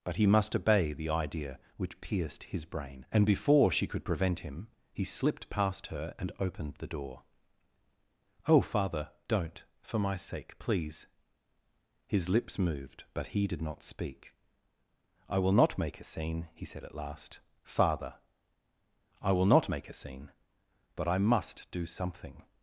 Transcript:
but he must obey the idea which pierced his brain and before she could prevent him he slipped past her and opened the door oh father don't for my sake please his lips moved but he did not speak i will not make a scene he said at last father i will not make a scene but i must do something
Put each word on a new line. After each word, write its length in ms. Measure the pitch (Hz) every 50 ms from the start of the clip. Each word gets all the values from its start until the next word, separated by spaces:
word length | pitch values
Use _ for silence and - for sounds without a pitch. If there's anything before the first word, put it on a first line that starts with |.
| _
but 120 | 90 85
he 100 | 92 107
must 300 | 98 104 107 104 - -
obey 380 | 104 87 110 107 101 85 76 71
the 160 | 71 78 80
idea 500 | 78 80 78 76 - 80 73 69 65 - _ _ _
which 240 | - 95 - - _
pierced 440 | - - 107 92 82 76 - - -
his 200 | - - 87 78
brain 400 | - - 78 71 67 67 65 65 _
and 140 | - 107 104
before 460 | 104 101 - - - 147 147 120 92
she 160 | - - -
could 160 | 80 - - -
prevent 360 | - 85 78 95 92 90 -
him 300 | - 76 69 78 110 - _ _ _ _ _
he 100 | - 95
slipped 460 | - - - 127 151 - - - _
past 380 | - 107 101 95 92 - -
her 280 | - - 73 78 82 -
and 140 | - 95 90 - -
opened 360 | 98 92 - - 80 73 69
the 120 | - 80
door 360 | - - 73 69 67 64 - _ _ _ _ _ _ _ _ _ _ _ _ _ _ _ _ _ _ _ _ _ _ _ _ _
oh 140 | - 160 139
father 500 | - - - 110 98 92 82 78 73 - _ _ _
don't 360 | - 113 95 85 80 - - - _ _ _
for 180 | _ - - 110
my 180 | 101 98 98
sake 400 | 92 - - - 78 69 - - _
please 460 | - - 110 90 78 78 78 - - _ _ _ _ _ _ _ _ _ _ _ _ _ _ _ _ _ _ _ _
his 220 | _ 110 98 85 90
lips 280 | 95 120 - - -
moved 480 | - 92 85 78 69 67 69 - - - _ _
but 140 | 80 73
he 200 | - - 101 101
did 140 | 95 85 76
not 220 | 82 78 76 - -
speak 520 | - - - 87 73 65 _ - - _ _ _ _ _ _ _ _ _ _ _ _ _ _ _ _ _ _ _
i 120 | - 95 98
will 140 | 92 95 95
not 240 | 110 147 - -
make 240 | - 82 76 - -
a 40 | -
scene 460 | - - 80 80 80 80 80 82 82 _
he 120 | - 90
said 200 | - - 71 69
at 100 | - -
last 440 | 73 73 73 73 - - - - - _ _ _ _ _
father 520 | - - - 98 82 80 71 69 67 - _ _ _ _ _ _ _ _ _ _ _ _ _ _ _ _ _ _ _ _ _ -
i 80 | 98
will 140 | 98 92 92
not 240 | 98 120 156 - -
make 200 | 80 73 - -
a 40 |
scene 400 | - - - 73 65 67 69 - _ _ _ _ _ _ _ _ _ _ _ _ _
but 100 | - 80
i 120 | 85 90 98
must 520 | 98 110 120 104 - - - - - _
do 160 | - 90 85
something 580 | - - - 90 90 - - - 73 69 78 - _ _ _